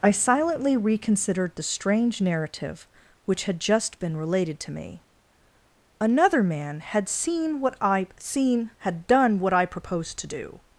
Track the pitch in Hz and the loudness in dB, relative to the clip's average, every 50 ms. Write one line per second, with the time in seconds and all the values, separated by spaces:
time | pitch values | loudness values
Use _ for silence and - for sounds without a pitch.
0 | - 202 196 - - 247 247 285 311 339 330 - 262 277 269 247 202 220 220 214 | 6 4 4 4 2 2 2 2 2 0 -2 0 0 2 2 2 2 2 0 0
1 | - 226 208 190 - - 185 185 185 170 _ - 156 - - - - 190 208 220 | 2 0 0 2 2 -2 -2 -2 -2 -4 _ -8 -6 -6 -6 -2 0 0 2 2
2 | 240 240 220 - 196 180 170 160 156 151 - - 151 - - - - _ _ - | 2 0 0 0 0 0 0 0 -4 -6 -8 -10 -10 -10 -10 -12 -18 _ _ -20
3 | _ _ _ _ _ - 190 - - - 185 165 - - 208 226 - - - _ | _ _ _ _ _ -2 -2 -2 -2 -4 -4 -2 2 2 2 2 2 -4 -8 _
4 | 185 170 160 156 156 160 180 190 180 160 147 - - - 139 160 - - - 170 | -6 -6 -4 -4 -2 0 0 0 0 -2 -4 -8 -10 -10 -10 -10 -12 -14 -16 -18
5 | _ _ _ _ _ _ _ _ _ _ _ _ _ _ _ _ _ _ _ _ | _ _ _ _ _ _ _ _ _ _ _ _ _ _ _ _ _ _ _ _
6 | 214 226 240 285 339 381 349 269 202 175 160 147 147 147 147 151 - - - 214 | 0 2 4 6 4 6 4 4 2 2 0 -2 -6 -8 -10 -10 -10 -2 -2 -2
7 | 196 - - - - 330 339 330 320 320 302 277 269 247 - - - 196 196 190 | 0 0 -6 -4 -2 -2 -2 0 0 -2 -2 0 -2 -2 -2 0 0 2 2 2
8 | 185 - - - - - - 277 269 254 247 233 233 220 _ _ - 196 175 165 | 0 -4 -10 -16 -12 -6 -2 0 2 2 2 0 -2 -4 _ _ -6 -4 -4 -4
9 | 170 - 247 269 262 233 208 190 185 190 185 180 180 180 - 180 - - 185 170 | 2 4 4 6 6 4 2 2 2 2 2 2 2 0 -4 -12 -8 -4 -4 -4
10 | 160 - - - - 143 151 139 95 65 - - _ _ _ | -4 -6 -10 -12 -10 -10 -10 -10 -10 -12 -14 -18 _ _ _